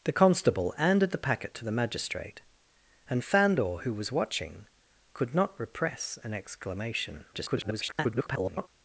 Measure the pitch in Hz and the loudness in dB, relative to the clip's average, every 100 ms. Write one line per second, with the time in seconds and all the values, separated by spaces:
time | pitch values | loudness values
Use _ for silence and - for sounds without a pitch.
0 | - - 190 175 - 95 90 - 160 196 | 0 6 6 8 4 4 -2 2 4 4
1 | 190 - 135 120 - - 113 113 117 - | 2 0 0 -2 -2 -8 -4 0 0 -2
2 | - - - - - _ _ _ _ _ | -6 -6 -8 -14 -20 _ _ _ _ _
3 | - 123 - 196 202 175 95 90 127 107 | -2 -2 4 4 6 4 0 -2 -4 -4
4 | 104 139 214 - 78 90 - _ _ _ | -2 -2 -2 -4 -6 -12 -20 _ _ _
5 | _ - 123 156 196 - 113 - 165 120 | _ -4 0 0 0 -2 -10 -4 -4 -4
6 | - - 113 104 - - - 92 113 110 | -10 -8 -8 -8 -10 -10 -8 -6 -4 -6
7 | - - - - - 131 - 110 - - | -6 -10 -12 -10 -2 -2 -2 -4 -4 -2
8 | 139 117 - 131 - - - _ | 0 0 -2 -2 0 -4 -8 _